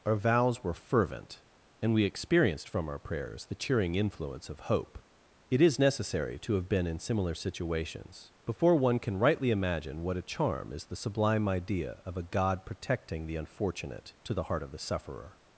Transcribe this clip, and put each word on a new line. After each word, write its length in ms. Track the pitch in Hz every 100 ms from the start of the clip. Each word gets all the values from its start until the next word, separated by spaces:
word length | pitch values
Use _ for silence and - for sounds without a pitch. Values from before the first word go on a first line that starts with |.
Our 120 | 107
vows 480 | 110 113 120 123 117
were 100 | 90
fervent, 680 | 85 - 123 87 64 - - _ _ _ _
and 140 | 110
we 120 | 110
experienced 640 | 98 - - 170 123 73 -
from 220 | 101 78
our 80 | 71
prayers 480 | - 78 62 55
the 160 | - -
cheering 320 | - 123 90
influence 560 | 90 104 - 73 64 -
of 120 | 73
hope. 420 | - 98 - - - _ _ _ _
It 100 | 127
is 160 | 170 123
necessary 640 | 139 - - 82 67 62
to 140 | -
have 140 | 101 90
been 200 | 95 87
in 100 | 82
similar 380 | - 110 92
situations, 960 | 82 98 - 85 82 80 - - - - _
before 320 | - 110 170
one 220 | 165 127 120
can 220 | - 95
rightly 320 | 123 165 131
imagine 500 | 101 92 82 69 78
what 160 | 85 90
a 60 |
charm 500 | - - 143 71 50
is 140 | 69 -
the 80 |
sublime 560 | - 117 104 107 110 104
idea 520 | 92 90 92 67 -
of 120 | - 90
a 60 |
God 420 | 85 98 95 92
protecting 600 | - - - 127 - 80 80
the 80 |
unfortunate 800 | 80 78 - 101 - 71 58 - -
to 100 | -
the 120 | 95
heart 180 | 82 85
of 80 | 71
the 80 | 76
sufferer. 600 | - 85 - 62 71 - _